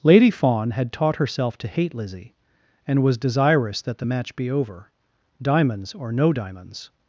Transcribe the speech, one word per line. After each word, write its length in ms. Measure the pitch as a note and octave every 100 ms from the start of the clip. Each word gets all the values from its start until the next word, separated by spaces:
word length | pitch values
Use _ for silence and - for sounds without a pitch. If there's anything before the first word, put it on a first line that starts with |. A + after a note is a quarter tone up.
Lady 280 | D3+ G3 B3
Fawn 400 | - C3+ A2+ A2+
had 200 | A#2+ B2
taught 260 | - D#3 D3+
herself 400 | D3 - B2 -
to 80 | A2+
hate 260 | - E3+
Lizzie, 400 | A#2 G#2 F#2 F2+ _ _ _ _ _ -
and 160 | C#3
was 140 | C3+ A#2+
desirous 640 | C3+ B2+ C#3 D#3 A2+ G2+
that 180 | - A#2
the 60 |
match 320 | A#2 B2+ A#2+
be 140 | - B2
over, 400 | C#3 A#2 F2+ G2+ _ _ _ _ _
diamonds 520 | B2+ D3+ C#3 G#2 F#2+
or 180 | G3+ A#2+
no 200 | A#2 D#3+
diamonds. 580 | C3+ F#2+ F#2 F#2 F#2+ - _